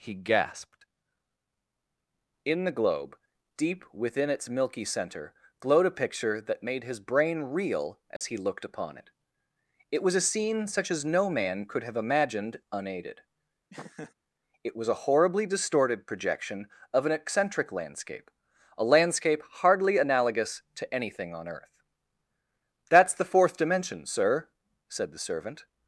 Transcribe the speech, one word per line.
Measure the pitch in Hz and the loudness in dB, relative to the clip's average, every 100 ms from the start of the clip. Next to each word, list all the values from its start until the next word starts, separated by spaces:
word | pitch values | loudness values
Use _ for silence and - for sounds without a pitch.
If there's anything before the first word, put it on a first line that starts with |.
He | - | -12
gasped. | 95 95 110 78 - - _ _ _ _ _ _ _ _ _ _ _ _ _ _ _ _ _ | -10 2 4 2 -6 -20 _ _ _ _ _ _ _ _ _ _ _ _ _ _ _ _ _
In | 139 165 | -4 -2
the | 185 | -2
globe, | 120 107 76 69 - _ _ _ | 2 0 0 -6 -16 _ _ _
deep | - 160 185 - | -4 -4 -4 -12
within | 98 117 135 147 | -6 -4 -2 -2
its | 143 - | -2 -4
milky | 123 127 - | -2 -2 -2
center, | 104 117 90 82 76 _ _ _ | -4 -4 -4 -8 -14 _ _ _
glowed | 131 151 | 4 4
a | 185 | 4
picture | 180 117 - 113 107 | 0 -4 -2 -2 -2
that | 110 107 | -4 -6
made | 113 131 | -4 -8
his | 123 117 | -8 -10
brain | 98 131 160 160 | 0 2 2 -2
reel | 135 156 185 87 73 98 _ | -4 -4 -2 -2 -4 -8 _
as | - | -12
he | - 113 | -8 -4
looked | 95 - | -4 -4
upon | - - 82 71 | -12 -8 -10 -10
it. | - _ _ _ _ _ _ _ _ | -20 _ _ _ _ _ _ _ _
It | 151 | 0
was | 185 | 2
a | 185 | 2
scene | 180 220 214 220 208 | 0 0 0 -2 -2
such | - 180 | -4 -2
as | 165 | -2
no | 147 175 202 | 0 2 2
man | 139 95 95 | 0 0 -2
could | 101 135 | -4 -6
have | 113 113 | -4 -6
imagined | 110 147 143 107 107 - _ | 0 2 2 -2 -6 -10 _
unaided. | 101 98 92 - - _ _ _ _ _ - - - 151 _ _ _ _ _ | -8 -6 -8 -10 -16 _ _ _ _ _ -18 -16 -16 -18 _ _ _ _ _
It | 113 | -10
was | 113 113 | -2 0
a | 110 - | 0 4
horribly | 143 180 190 208 | 4 4 2 -2
distorted | 190 - 151 131 110 - | -4 2 2 4 0 -6
projection | 101 92 80 - 101 101 - - | -4 -2 -4 -6 -10 -12 -20 -2
of | 131 | 0
an | 151 | 0
eccentric | 156 - 202 202 180 - | -2 -2 -2 -2 -2 -4
landscape, | 95 78 71 - 50 _ _ _ _ _ - | -6 -8 -12 -14 -14 _ _ _ _ _ -4
a | |
landscape | 113 151 170 - 165 156 - | 6 6 6 2 0 0 -4
hardly | - 180 190 190 196 | 2 4 6 4 2
analogous | 143 127 120 113 107 - _ | 2 2 2 0 -4 -6 _
to | - - | -12 -6
anything | 127 110 - 90 | -4 -6 -8 -10
on | 85 82 | -10 -10
Earth. | 80 - _ _ _ _ _ _ _ _ _ _ _ _ | -12 -14 _ _ _ _ _ _ _ _ _ _ _ _
"That's | 170 185 | 8 8
the | - 180 | 2 2
fourth | 185 180 | 4 4
dimension, | - 160 185 180 87 71 | 2 0 0 -2 -10 -8
sir," | - 101 143 - _ _ _ _ | 0 2 2 -4 _ _ _ _
said | - 87 | -6 -6
the | 78 | -6
servant. | - 82 95 151 - _ | -6 -6 -6 -14 -20 _